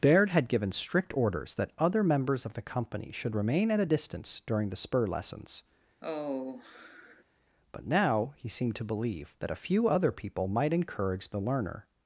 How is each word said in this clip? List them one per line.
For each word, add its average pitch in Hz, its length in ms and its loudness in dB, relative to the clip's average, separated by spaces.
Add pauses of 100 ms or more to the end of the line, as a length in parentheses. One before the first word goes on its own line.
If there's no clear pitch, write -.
Baird 185 300 6
had 156 180 4
given 101 220 2
strict - 440 0
orders 85 380 0
that - 240 -2
other 180 260 2
members 139 400 2
of 110 100 -8
the 107 100 -8
company - 480 -4
should 110 240 -4
remain 127 400 2
at 214 80 2
a 196 60 2
distance - 600 -2
during 107 240 0
the 90 60 -6
spur 117 320 0
lessons, - 560 -4 (2000)
but - 140 -12
now 135 500 2
he - 120 -10
seemed 117 260 -2
to 117 100 -6
believe 107 540 -4
that - 140 -4
a - 40 -2
few 214 320 -2
other 170 240 2
people 95 360 -4
might 123 260 2
encourage 98 560 -2
the 101 120 -4
learner. 117 460 -4 (200)